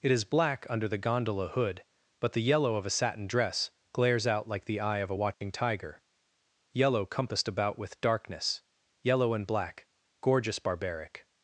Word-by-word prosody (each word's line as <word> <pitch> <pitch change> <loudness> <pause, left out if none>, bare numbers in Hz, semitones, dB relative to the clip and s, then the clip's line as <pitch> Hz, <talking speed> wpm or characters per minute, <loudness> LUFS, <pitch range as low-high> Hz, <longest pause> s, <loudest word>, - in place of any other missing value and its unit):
It 135 - +3
is 120 -5 +4
black 150 -2 +2
under 110 -2 -1
the 105 - -2
gondola 110 -3 0
hood, - - -1 0.4
But 120 - -1
the 115 - +1
yellow 140 -1 +4
of 105 -2 -2
a - - -3
satin 105 -1 0
dress 115 -1 +1 0.2
Glares 125 -2 +4
out 105 -2 +1
like 100 -3 -5
the 105 -2 -2
eye 105 0 0
of 100 0 -3
a - - -1
watching 100 0 -2
tiger. 110 0 -3 0.7
Yellow 130 -6 +3
compassed 115 -1 -1
about 105 0 -1
with 105 -3 -10
darkness, 115 -3 0 0.4
Yellow 125 -2 +4
and 105 -2 -2
black, 100 -5 -3 0.3
Gorgeous 130 -5 +3
barbaric. 90 -3 -5
110 Hz, 175 wpm, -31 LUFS, 100-125 Hz, 0.7 s, is